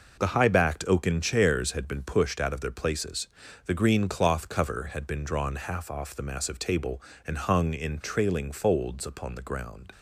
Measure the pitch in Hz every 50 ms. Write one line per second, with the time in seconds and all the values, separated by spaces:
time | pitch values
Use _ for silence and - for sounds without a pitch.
0 | - - - - 104 92 - 120 123 113 95 92 85 78 78 - - - 95 87
1 | - 92 85 82 82 - 123 117 104 85 71 62 64 - - 80 67 67 69 71
2 | 67 - - 98 80 71 - - 73 67 71 69 - 64 - - - 82 76 -
3 | - - - - - _ _ - - - - - _ - 92 82 110 113 110 104
4 | 101 92 - - 95 85 82 82 - - - - 80 71 53 62 69 73 - 76
5 | 71 - - 73 73 71 78 73 73 69 69 71 - - 87 87 85 - 73 71
6 | 71 - - - 69 71 65 67 - - 69 - - - 90 82 73 65 64 -
7 | - - - - _ - 80 76 - - 95 90 85 80 80 71 78 78 76 73
8 | - - - 117 107 101 90 76 69 71 73 - - 107 90 71 62 62 60 67
9 | - - - - - 64 62 - 65 - 67 65 60 57 50 53 64 - - -